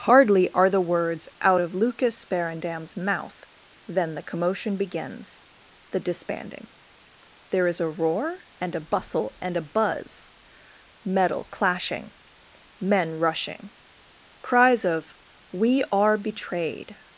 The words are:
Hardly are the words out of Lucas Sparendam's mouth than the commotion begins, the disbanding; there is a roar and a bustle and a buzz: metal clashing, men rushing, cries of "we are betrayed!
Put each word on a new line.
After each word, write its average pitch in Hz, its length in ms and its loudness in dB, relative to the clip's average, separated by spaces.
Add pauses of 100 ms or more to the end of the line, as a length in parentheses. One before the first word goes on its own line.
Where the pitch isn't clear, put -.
Hardly 220 480 6
are 185 140 4
the 190 140 2
words 165 480 -2 (120)
out 185 200 4
of 175 160 -2
Lucas 233 420 0
Sparendam's 165 760 -6
mouth 185 520 -6 (380)
than 170 300 -2
the 165 80 -8
commotion 190 540 -2
begins, 170 720 -6 (420)
the 190 80 -2
disbanding; - 680 -6 (840)
there 185 180 4
is 175 140 0
a 165 80 0
roar 190 520 -2 (200)
and 175 140 -4
a 160 60 -4
bustle - 640 -2
and 180 160 -4
a 165 60 -2
buzz: - 680 -2 (720)
metal 185 480 0
clashing, 180 580 -2 (720)
men 185 320 2
rushing, 160 580 -2 (720)
cries 247 420 4
of 165 320 -2 (360)
"we 240 400 2
are 208 260 4
betrayed! 196 800 -6 (220)